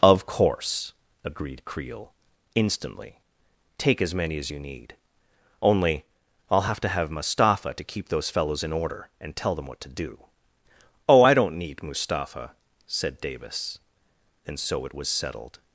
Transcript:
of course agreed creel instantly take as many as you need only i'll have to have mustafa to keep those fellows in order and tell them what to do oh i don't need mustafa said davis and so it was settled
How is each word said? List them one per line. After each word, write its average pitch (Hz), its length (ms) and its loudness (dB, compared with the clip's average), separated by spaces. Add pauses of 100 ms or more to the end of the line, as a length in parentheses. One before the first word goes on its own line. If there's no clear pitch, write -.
of 95 220 8
course - 680 0 (300)
agreed 67 400 -10
creel 65 520 -10 (400)
instantly - 640 -2 (580)
take - 240 2
as 87 140 0
many 80 240 -2
as 71 100 -8
you 73 100 -8
need 69 380 -14 (680)
only 90 440 4 (440)
i'll 95 200 2
have 107 140 -4
to 104 60 -2
have 87 220 -2
mustafa 95 640 0
to - 100 -12
keep - 240 -10
those 78 220 -2
fellows 76 320 -2
in 78 100 -4
order 80 380 -6 (100)
and 78 160 -12
tell 95 200 -2
them 76 100 -10
what 65 140 -14
to - 80 -16
do 67 380 -10 (840)
oh 131 160 10
i 127 100 8
don't 101 240 4
need 82 260 -8
mustafa - 720 -6 (320)
said - 360 -4
davis 58 560 -8 (680)
and 73 160 -8
so 67 240 -4
it 67 80 -10
was 69 160 -8
settled 58 520 -6 (160)